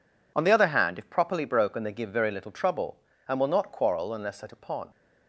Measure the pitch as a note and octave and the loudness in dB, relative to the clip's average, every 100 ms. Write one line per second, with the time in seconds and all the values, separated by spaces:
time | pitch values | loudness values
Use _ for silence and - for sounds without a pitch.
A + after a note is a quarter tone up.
0 | _ _ _ C#3+ E3 G#3+ F#3 C3+ E2+ F2 | _ _ _ 0 4 6 6 4 2 -2
1 | - - E3+ F3+ B2+ B2 G#2 A#2 G#2+ G#2 | -4 -2 0 -2 0 2 2 0 -6 -6
2 | G#2+ A2 G#2+ G2 G#2 - F#3+ D3+ E2+ - | -4 -2 -2 -2 -10 -2 -2 -2 -6 -8
3 | _ _ - C3 C3+ F#3 F#3+ - A2+ E2+ | _ _ -6 -2 0 0 -4 -2 0 0
4 | F#2+ A2+ G#2 - G#2+ - - C#3+ - _ | -4 -6 -8 -10 -16 -16 -10 -10 -10 _
5 | _ _ | _ _